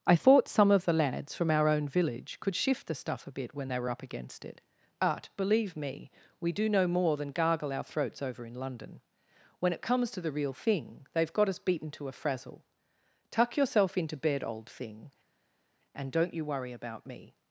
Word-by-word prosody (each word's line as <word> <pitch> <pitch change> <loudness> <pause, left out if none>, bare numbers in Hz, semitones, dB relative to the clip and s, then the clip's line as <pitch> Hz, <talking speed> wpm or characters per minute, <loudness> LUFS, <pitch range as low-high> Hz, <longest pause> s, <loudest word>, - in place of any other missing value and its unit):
I 175 - +9
thought 265 - +8
some 205 -3 +6
of 195 -2 +5
the 170 - +3
lads 145 -2 0
from 165 -2 +1
our 155 0 +4
own 150 -1 +2
village 145 -4 -1
could 195 -3 -2
shift 265 +5 +1
the 160 - -3
stuff - - -6
a - - -9
bit 130 -2 -7
when 140 -2 -6
they 125 -1 -1
were 125 0 -2
up 120 - -4
against 60 0 -10
it, - - -13 0.4
but, - - 0
believe 200 -1 +1
me, 145 -3 -7 0.3
we 170 0 -1
do 215 +3 0
no 195 -3 +4
more 175 -3 +2
than 145 -1 -6
gargle 165 -3 +1
our - - -3
throats 140 -3 -4
over 125 -2 -5
in 115 +1 -13
London. 130 -2 -9 0.6
When 180 0 +2
it - - -9
comes 245 -1 +1
to 185 - -6
the 165 -2 -2
real 145 -2 -2
thing, 160 - -2
they've 165 -1 +1
got 210 -1 +4
us 190 - -3
beaten 155 -4 -1
to 145 -1 -9
a 135 - -7
frazzle. 135 -2 -5 0.7
Tuck 235 +3 +2
yourself 205 -9 +3
into 160 -3 -1
bed, 145 -1 0
old 110 0 -7
thing, 110 +1 -12 0.8
and 135 -1 -7
don't 165 +4 +1
you 165 -1 -3
worry 135 -4 -4
about 115 -2 -10
me. - - -14
155 Hz, 210 wpm, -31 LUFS, 135-180 Hz, 0.8 s, I